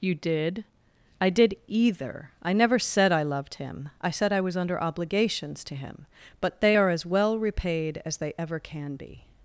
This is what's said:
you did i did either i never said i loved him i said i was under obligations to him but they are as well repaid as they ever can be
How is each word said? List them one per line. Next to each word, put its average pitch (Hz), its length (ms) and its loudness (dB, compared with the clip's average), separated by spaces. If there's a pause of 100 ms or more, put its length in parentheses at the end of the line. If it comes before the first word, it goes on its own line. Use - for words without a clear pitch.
you 185 140 0
did 165 500 -4 (560)
i 190 80 4
did 202 260 6 (120)
either 196 640 0 (120)
i 175 80 0
never 226 280 4
said 196 320 4
i 160 120 2
loved 139 320 -4
him 139 340 -10 (120)
i 175 100 -2
said 202 220 0
i 196 80 2
was 185 160 -2
under 180 240 -2
obligations 165 840 -2
to 175 120 -12
him 135 300 -12 (340)
but - 200 -4
they 214 180 6
are 196 140 6
as 170 140 -2
well 202 340 0
repaid 165 680 -2
as 160 120 -6
they 151 200 -6
ever 165 220 -6
can 143 360 -10
be - 280 -16 (200)